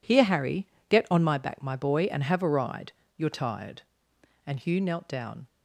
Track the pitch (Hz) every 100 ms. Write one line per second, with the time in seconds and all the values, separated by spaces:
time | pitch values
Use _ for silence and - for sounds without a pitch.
0 | - 254 220 165 135 156 - _ _ 214
1 | - 170 160 143 135 - 139 131 143 147
2 | 190 143 135 180 180 143 120 - - _
3 | _ - 156 - 123 101 101 - _ _
4 | _ _ _ _ - 135 - 175 190 170
5 | - 131 113 107 139 _